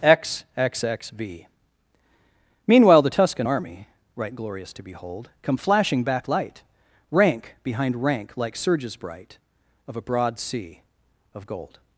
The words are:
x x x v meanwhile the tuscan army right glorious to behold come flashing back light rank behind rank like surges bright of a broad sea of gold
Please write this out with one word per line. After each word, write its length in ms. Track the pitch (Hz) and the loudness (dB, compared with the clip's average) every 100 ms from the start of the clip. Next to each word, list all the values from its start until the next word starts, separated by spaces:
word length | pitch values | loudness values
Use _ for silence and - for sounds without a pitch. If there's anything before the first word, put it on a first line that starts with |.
x 420 | 151 160 - - - - | 6 4 4 -12 -12 -4
x 260 | 127 - | -4 -2
x 280 | 117 110 - | -6 -6 -10
v 340 | 110 107 85 - _ _ _ _ _ _ _ _ _ _ _ | -10 -10 -12 -20 _ _ _ _ _ _ _ _ _ _ _
meanwhile 380 | - 247 214 160 | 4 8 10 8
the 80 | 139 | 8
tuscan 360 | - 190 - | 2 2 0
army 420 | 120 135 101 90 104 _ _ | -2 -2 -6 -14 -20 _ _
right 200 | - 107 | -10 -10
glorious 380 | 123 110 95 90 | -8 -10 -10 -12
to 80 | - | -16
behold 460 | 95 92 87 90 - _ | -18 -14 -12 -12 -14 _
come 140 | - 131 | -4 -4
flashing 480 | - 208 196 131 | 2 2 2 -2
back 240 | 123 127 - | -2 -4 -2
light 340 | 160 101 - _ _ _ _ _ | -4 -4 -14 _ _ _ _ _
rank 460 | 165 202 113 - - | 2 2 2 -10 -10
behind 360 | 135 113 135 120 | -6 -4 -4 -2
rank 320 | 139 127 101 - | -2 -4 -8 -8
like 180 | 117 | -8
surges 400 | - - 165 120 | -4 -2 -2 -2
bright 440 | - 90 85 92 - _ _ _ _ - | -10 -14 -14 -20 -20 _ _ _ _ -12
of 80 | 113 | -12
a 40 | |
broad 380 | 107 123 120 117 | -4 0 0 -4
sea 440 | - 123 85 85 _ _ _ _ _ | -10 -10 -10 -18 _ _ _ _ _
of 120 | 104 101 | -18 -12
gold 340 | 95 78 - _ | -12 -12 -20 _